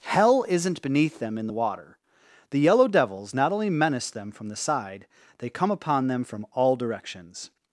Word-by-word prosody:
Hell 240 Hz, +6 st, +4 dB
isn't 180 Hz, -2 st, -1 dB
beneath 145 Hz, +3 st, 0 dB
them 110 Hz, -1 st, -6 dB
in 110 Hz, 0 st, -6 dB
the 110 Hz, -, -6 dB
water! 115 Hz, +2 st, -5 dB, 0.5 s
The 140 Hz, -, 0 dB
yellow 220 Hz, -, +6 dB
devils 100 Hz, -, 0 dB
not 135 Hz, +3 st, +2 dB
only 210 Hz, 0 st, -1 dB
menace 155 Hz, -7 st, 0 dB
them 105 Hz, -2 st, -12 dB
from 105 Hz, 0 st, -13 dB
the 105 Hz, -, -11 dB
side; 110 Hz, -8 st, -4 dB, 0.3 s
they 120 Hz, -, -9 dB
come 185 Hz, +10 st, -1 dB
upon 145 Hz, -8 st, -1 dB
them 125 Hz, -1 st, -2 dB
from 105 Hz, -3 st, -12 dB
all 130 Hz, 0 st, +3 dB
directions. 105 Hz, -7 st, -9 dB
130 Hz, 185 wpm, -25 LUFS, 110-160 Hz, 0.5 s, yellow